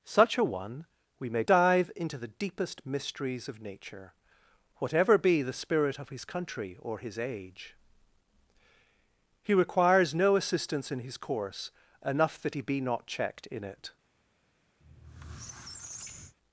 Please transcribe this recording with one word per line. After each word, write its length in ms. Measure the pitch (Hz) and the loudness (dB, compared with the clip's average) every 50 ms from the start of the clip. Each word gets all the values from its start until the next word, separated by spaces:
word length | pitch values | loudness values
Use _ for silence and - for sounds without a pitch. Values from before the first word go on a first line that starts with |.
| _ | _
Such 340 | - - 208 226 - - | 2 6 6 6 6 6
a 60 | - 226 | 0 0
one, 420 | 143 98 92 92 107 123 143 165 _ _ _ _ _ _ _ | 0 0 -6 -6 -8 -10 -12 -14 _ _ _ _ _ _ _
we 100 | 127 120 | -8 -2
may 140 | 113 113 113 | 0 0 4
dive 460 | - 196 180 180 180 180 180 180 - - | 6 6 8 8 6 6 4 2 0 -4
into 220 | - 170 156 - | -6 -6 -4 -4
the 100 | 127 117 | -6 -8
deepest 580 | 117 - _ 202 190 _ - 185 - - - _ | -10 -6 _ -6 -6 _ -4 -6 -6 -6 -12 _
mysteries 640 | 131 135 139 - - - - 143 131 127 120 - | -6 -4 -4 -4 -6 -6 -4 -4 -4 -4 -6 -8
of 140 | - 117 110 | -10 -12 -10
nature, 520 | 110 101 95 - - - - 98 95 92 _ _ _ _ _ _ _ _ _ _ _ _ _ | -10 -12 -12 -12 -14 -14 -14 -14 -16 -16 _ _ _ _ _ _ _ _ _ _ _ _ _
whatever 400 | _ 127 123 156 160 185 208 220 | _ -4 0 2 2 6 6 6
be 240 | 175 143 185 175 151 | 6 6 4 4 4
the 120 | 131 123 127 | 2 -2 -6
spirit 460 | - - _ 170 156 147 139 131 - | -8 -4 _ 2 2 2 2 0 -6
of 100 | 143 - | -12 -12
his 140 | 139 123 - | -12 -14 -12
country 540 | - - 180 175 - - 135 107 92 90 - | -6 -6 -6 -6 -6 -6 -8 -8 -8 -8 -10
or 180 | 113 117 110 | -8 -8 -8
his 200 | 107 127 117 98 | -6 -8 -8 -6
age. 580 | 113 117 135 123 101 92 92 92 - - - - _ _ _ _ _ _ _ _ _ _ _ _ _ _ _ _ _ _ _ _ _ _ _ _ _ _ _ _ _ _ _ _ _ | -6 -6 -4 -6 -8 -10 -12 -16 -18 -18 -20 -20 _ _ _ _ _ _ _ _ _ _ _ _ _ _ _ _ _ _ _ _ _ _ _ _ _ _ _ _ _ _ _ _ _
He 120 | _ - 208 | _ 2 4
requires 600 | 185 175 - - 185 175 180 185 190 180 143 143 | 4 4 4 4 4 6 8 8 6 6 4 2
no 220 | 165 190 202 196 | 2 4 4 4
assistance 560 | 196 190 - 180 165 - - 160 143 131 - | 4 2 0 -2 -4 -2 -2 -4 -4 -4 -4
in 80 | 143 127 | -6 -6
his 180 | 117 135 123 | -8 -10 -12
course 540 | - - - 139 110 101 98 - - - - _ _ _ _ _ _ - | -12 -6 -4 -4 -2 -4 -4 -6 -10 -12 -14 _ _ _ _ _ _ -4
enough 360 | 143 139 147 160 156 - - | -2 2 2 2 2 2 -6
that 140 | - 151 - | -6 -4 -4
he 80 | 143 | -4
be 180 | 110 - 139 139 | -4 -2 -2 -2
not 260 | 131 127 120 - - | 0 0 -2 -2 -4
checked 400 | - - - 117 98 - - - | -8 -4 -4 -4 -4 -4 -10 -14
in 160 | - - 110 101 | -10 -10 -8 -8
it. 280 | 98 - _ - - _ _ _ _ _ _ _ _ _ _ _ _ _ _ _ _ _ _ _ - - - - - - - - - - - - - - - - - - - - - - - - - - - - - _ _ _ _ | -10 -12 _ -18 -20 _ _ _ _ _ _ _ _ _ _ _ _ _ _ _ _ _ _ _ -20 -20 -20 -20 -20 -20 -18 -16 -16 -14 -14 -14 -14 -16 -16 -16 -16 -14 -14 -14 -14 -12 -12 -12 -14 -14 -16 -18 -20 _ _ _ _